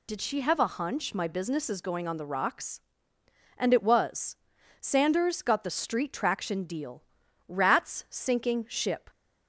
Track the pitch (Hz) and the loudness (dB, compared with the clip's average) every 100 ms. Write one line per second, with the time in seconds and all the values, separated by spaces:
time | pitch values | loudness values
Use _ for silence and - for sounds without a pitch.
0 | - 208 - 277 262 320 208 - 175 302 | -10 -8 -4 -2 2 2 2 0 -4 -2
1 | - 196 170 175 196 285 - 190 185 175 | -4 -4 -2 -2 -2 -2 -2 -4 -4 -4
2 | 170 165 147 135 190 - - - _ _ | -2 -4 -4 -2 -2 -4 -14 -14 _ _
3 | _ _ _ _ _ _ 247 240 196 233 | _ _ _ _ _ _ 4 4 6 4
4 | 151 - - - _ _ _ _ - 269 | 4 -6 -12 -14 _ _ _ _ 0 2
5 | 294 320 349 339 - 214 180 - - 226 | 4 4 2 0 0 0 0 -6 -4 -2
6 | 285 - 185 196 - 196 165 160 135 123 | -2 0 0 0 -2 -4 -4 -8 -8 -12
7 | _ _ _ _ - 180 190 226 - - | _ _ _ _ -8 2 4 4 2 -16
8 | - - - 247 240 240 220 - 214 156 | -14 -6 -2 0 0 -2 -4 -4 -2 -4
9 | - _ _ _ | -8 _ _ _